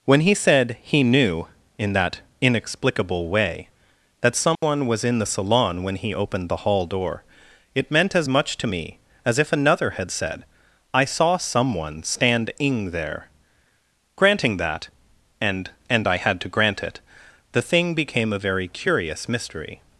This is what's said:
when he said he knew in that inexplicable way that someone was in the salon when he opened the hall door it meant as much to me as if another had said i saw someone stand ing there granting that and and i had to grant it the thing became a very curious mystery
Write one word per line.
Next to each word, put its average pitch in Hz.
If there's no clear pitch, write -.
when 143
he 190
said 135
he 147
knew 117
in 104
that 92
inexplicable 104
way 87
that 120
someone 147
was 113
in 120
the 104
salon 98
when 95
he 101
opened 92
the 87
hall 98
door 90
it 131
meant 170
as 156
much 135
to 123
me 90
as 120
if 151
another 143
had -
said -
i 131
saw 170
someone 87
stand 117
ing 120
there 80
granting 190
that 82
and 95
and 113
i 90
had 92
to 92
grant 107
it -
the 123
thing 175
became 120
a 101
very 95
curious 104
mystery -